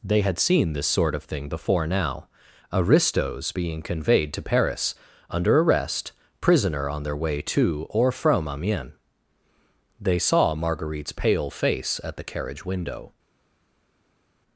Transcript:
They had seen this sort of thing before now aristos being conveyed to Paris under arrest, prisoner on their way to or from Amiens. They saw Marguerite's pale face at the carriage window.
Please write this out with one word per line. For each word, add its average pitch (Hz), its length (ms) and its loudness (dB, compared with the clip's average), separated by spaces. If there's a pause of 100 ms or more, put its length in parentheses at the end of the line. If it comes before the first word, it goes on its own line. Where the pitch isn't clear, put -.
They 104 180 4
had 98 180 0
seen 85 340 2
this 73 140 -2
sort 80 280 2
of 73 80 -6
thing 71 260 -6
before 82 380 0
now 82 400 -2 (460)
aristos 85 760 2
being 85 320 -4
conveyed 80 540 0
to - 80 -6
Paris - 520 -2 (340)
under 87 300 2
arrest, 80 540 0 (280)
prisoner 82 480 2
on 73 140 -4
their 73 140 -4
way 76 240 -2
to 85 480 0
or 123 220 2
from 113 360 0
Amiens. 73 460 -4 (1080)
They 92 180 2
saw 110 360 2
Marguerite's 78 580 -4
pale 82 380 0
face 85 520 -4
at 82 140 -8
the 78 60 -10
carriage 71 420 -8
window. 82 480 -6 (1400)